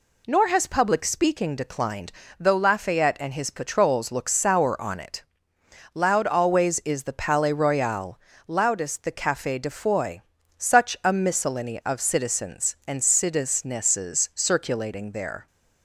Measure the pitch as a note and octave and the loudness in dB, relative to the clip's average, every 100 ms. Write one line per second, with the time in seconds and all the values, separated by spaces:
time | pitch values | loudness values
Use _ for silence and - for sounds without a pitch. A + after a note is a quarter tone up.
0 | _ _ - D#4+ G#4 F4+ - - A3+ E3 | _ _ 0 2 4 2 2 0 2 2
1 | - - D#4+ D4+ E3+ C3+ C3 - A#2 G2+ | 0 0 0 0 -4 -4 -8 -2 -4 -4
2 | F2+ - - - F3+ F#3+ G3 G#3 - E3 | -12 -18 -20 0 2 4 4 2 0 2
3 | D3+ - C#3 C#3 C3+ - C3 - F#3 B2 | 2 0 -8 -6 -8 -8 -4 2 4 2
4 | A2+ B2 - - G3+ F#3 C#3 - G#2+ F#2 | -2 -6 -2 0 2 4 2 0 -6 -8
5 | - - _ _ _ _ _ - - E3 | -10 -16 _ _ _ _ _ -20 -14 0
6 | F3+ G3+ A3 F3 F3+ F3+ F3 E3 D3+ C#3+ | 2 2 2 2 4 4 2 0 -4 -4
7 | C#3 - - D3+ D3+ D3 D3 D3 A#2+ G#2 | -6 -8 0 2 2 2 2 2 0 -2
8 | F#2 - _ - - E3 A3+ G#3+ D3 - | -8 -14 _ -20 -6 0 0 0 -6 -6
9 | E3 - D3+ C#3+ C#3+ C3 C#3+ - G#3+ G3+ | -8 -2 -2 -2 -4 -4 -6 -4 0 0
10 | A#2 E2+ _ _ _ _ - A#3+ A#3+ - | -2 -8 _ _ _ _ 6 6 6 -2
11 | F#3 F#3+ F#3 - D3 B2+ A#2+ A2+ - C3 | 0 2 0 0 -2 -4 -6 -6 -4 -2
12 | - D3+ A#2+ - F#2+ - - - - C#3 | 0 0 0 -4 -6 -4 -6 -6 -8 -2
13 | - - F3+ D#3 C3 - C3 A#2+ - - | 2 2 2 -2 -2 -4 -4 -4 -2 -2
14 | F2+ D#2+ - - - F#3 - A#2 A2 G2 | -2 -4 -4 -2 0 0 0 -4 -4 -6
15 | G#2 G#2 F#2 G1+ - _ _ _ | -8 -8 -8 -10 -16 _ _ _